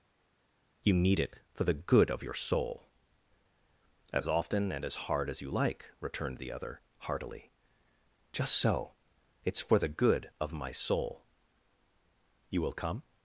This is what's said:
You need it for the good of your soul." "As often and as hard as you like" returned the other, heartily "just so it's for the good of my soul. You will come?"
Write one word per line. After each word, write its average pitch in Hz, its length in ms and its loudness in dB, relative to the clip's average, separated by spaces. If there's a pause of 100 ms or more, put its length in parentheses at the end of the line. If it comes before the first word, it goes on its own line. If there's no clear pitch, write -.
(840)
You 98 100 6
need 90 260 4
it - 160 -4 (180)
for - 100 -2
the 80 140 2
good 101 320 6
of - 140 -6
your 60 100 -8
soul." - 540 -2 (1200)
"As - 160 0
often 90 440 0
and 71 120 -6
as - 220 -6
hard 71 240 0
as - 100 -8
you 69 120 -6
like" 110 400 -2 (100)
returned 71 380 -6
the 64 120 -10
other, 60 300 -8 (200)
heartily 57 500 -8 (840)
"just - 220 0
so 85 400 2 (500)
it's - 160 0
for 107 180 4
the 80 100 2
good 90 420 2 (100)
of 76 120 -2
my 69 180 -6
soul. - 560 -2 (1200)
You 90 140 0
will 71 100 -2
come?" 90 300 -4 (220)